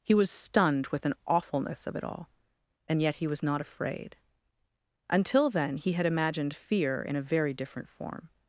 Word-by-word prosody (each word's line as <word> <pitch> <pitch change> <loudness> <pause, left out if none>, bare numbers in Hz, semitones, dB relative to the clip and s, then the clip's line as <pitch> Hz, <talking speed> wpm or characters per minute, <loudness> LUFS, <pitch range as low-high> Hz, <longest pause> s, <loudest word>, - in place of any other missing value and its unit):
He 220 - +5
was 205 -3 +5
stunned 140 -3 +2
with 145 -1 -4
an 145 - +2
awfulness 170 -5 0
of - - -6
it - - -5
all, - - -9 0.6
and 160 0 +2
yet 155 -1 +2
he 160 - -3
was 150 -1 -3
not 145 -1 0
afraid. 145 - -7 0.9
Until 260 +11 +5
then, 145 - -1
he 180 +5 -1
had 175 0 0
imagined 160 -3 0
fear 150 -12 0
in 145 - -4
a 140 - -1
very 150 0 +1
different 130 +1 -9
form. - - -11
155 Hz, 185 wpm, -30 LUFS, 145-170 Hz, 0.9 s, He